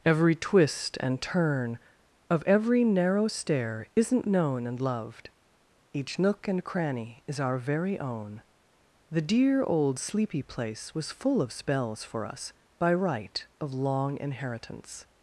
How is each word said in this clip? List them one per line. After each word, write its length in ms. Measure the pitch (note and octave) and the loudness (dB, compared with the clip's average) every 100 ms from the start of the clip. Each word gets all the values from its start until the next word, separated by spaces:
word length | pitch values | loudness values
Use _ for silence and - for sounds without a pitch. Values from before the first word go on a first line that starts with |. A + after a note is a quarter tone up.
Every 300 | E3 D#3 E3 | 4 6 4
twist 640 | D#3+ - G3+ C#3+ - - - | 4 4 6 6 2 -8 -4
and 220 | B2+ C3 | -2 -2
turn 560 | - F#3 D#3+ C3+ A#2+ A#2 - _ _ _ _ | 0 2 2 2 -2 -6 -12 _ _ _ _
Of 160 | E3 | 0
every 400 | - G3+ A3+ B3 | 4 4 4 4
narrow 440 | A#3+ F#3 F3+ G3+ A3 | 4 4 4 2 0
stair 640 | - - C#3+ A2+ A2 G#2+ - | -2 0 0 0 -6 0 0
isn't 300 | A3+ B3+ - | 2 0 2
known 400 | F#3+ D3+ B2+ A#2+ | 2 2 0 -4
and 140 | B2 | -2
loved; 500 | C3 A#2+ A2+ - - _ _ _ _ _ _ | -2 -2 -6 -14 -20 _ _ _ _ _ _
Each 260 | C#3+ C#3 - | -8 -6 0
nook 300 | G3 G3+ - | 0 2 -2
and 160 | F#3 | -2
cranny 580 | - F#3 D#3 B2 A#2 A#2 - | -2 -2 -2 -2 -6 -12 -8
is 100 | C#3 | -4
our 200 | C3 C3 | -2 -2
very 420 | B2 D3+ F#3 G3+ | -2 -2 -2 -4
own; 420 | C3+ A2+ G#2 G#2+ _ _ _ _ _ _ _ | -6 -8 -10 -14 _ _ _ _ _ _ _
The 100 | D#3+ | -4
dear, 420 | D#3 A3+ C4+ C4+ | 0 2 4 2
old, 380 | - E3 C#3 C3 | 2 2 2 0
sleepy 460 | - G#3 G#3+ D3 | -2 -2 0 -2
place 500 | - - A2+ A2 - | -6 -6 -6 -6 -8
was 180 | D#3+ D3+ | -8 -8
full 300 | - C4 C4 | -4 0 2
of 100 | B2 | 0
spells 520 | - - C3+ A#2 G#2+ | -4 -2 -2 -2 -6
For 240 | - A#2 G#2 | -8 -8 -8
us, 260 | - - _ _ _ | -10 -14 _ _ _
by 160 | E3+ | 2
right 540 | F3 F#3+ B2 F#2 - - _ | 2 0 -2 -6 -10 -12 _
of 120 | D3+ | -6
long 460 | C3 C3+ C3+ C#3 C#3+ | -2 0 0 -2 -2
inheritance. 880 | C#3+ B2+ C3 A#2 - A#2 - - - _ | -6 -6 -6 -8 -10 -14 -14 -20 -20 _